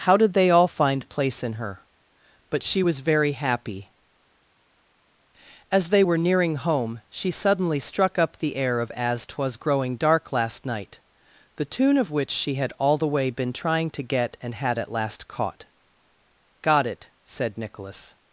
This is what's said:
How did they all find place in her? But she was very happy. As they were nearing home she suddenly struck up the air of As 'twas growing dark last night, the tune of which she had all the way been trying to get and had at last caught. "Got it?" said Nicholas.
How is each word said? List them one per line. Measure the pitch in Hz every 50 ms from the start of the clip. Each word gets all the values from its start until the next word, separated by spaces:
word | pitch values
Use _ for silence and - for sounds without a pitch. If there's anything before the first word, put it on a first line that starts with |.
| -
How | 185 185
did | 208 220 208 175
they | 196 185 180
all | 175 170 175
find | 175 - - 151 139 139 135 127 _
place | - - 139 135 - - -
in | 117 110
her? | 110 117 101 95 - _ _ _ _ _ _ _ _ _ _ _ _ _ _
But | 156 147 -
she | - - 196
was | 185 175 160 135
very | 131 165 156 151 151 147
happy. | 139 117 147 131 123 120 _ - 98 95 98 _ _ _ _ _ _ _ _ _ _ _ _ _ _ _ _ _ _ _ _ _ _ _ _ _ _ _ _ _ _ _ - - - - _ _
As | - 196 175 165
they | 202 202
were | 196 175 170
nearing | 165 170 175 185 185 175 165 156
home | 135 120 170 156 135 120 113 117 113 _ _
she | - - - 185
suddenly | - - - 196 202 175 185 170 156 143
struck | - - - - 190 185 _ -
up | 165 160 - _
the | - 147 -
air | 135 135 127 120 120
of | 117 107
As | - 117 123 120 120 120 -
'twas | - - - 139 135 117 -
growing | - 151 143 139 131 127 127 117
dark | 160 151 160 160 _ -
last | - 123 117 113 - - -
night, | 131 117 107 98 _ - - _ _ _ _ _ _ _ _ _ _ _
the | - 147
tune | _ - - 262 277 285 277
of | 233 160
which | 147 147 135 -
she | - - - 147 135
had | 135 139 120 - _
all | 135 139 151
the | 143 160
way | 147 143 143 135 131
been | 117 - 127 123
trying | 123 - - 165 160 160 165 160
to | - -
get | 131 117 139 127 120 117 - _
and | - 120 117
had | 101 135 123 120 113
at | 107 -
last | 113 113 110 107 - - - -
caught. | - - 113 95 - _ - _ _ _ _ _ _ _ _ _ _ _ _ _ _ _ _ _ _ _
"Got | - 160 151 147 135
it?" | 120 101 _ - _ _ _ _
said | - - - 131 113 98 113
Nicholas. | 113 104 - - 98 95 98 - - - - _ _ _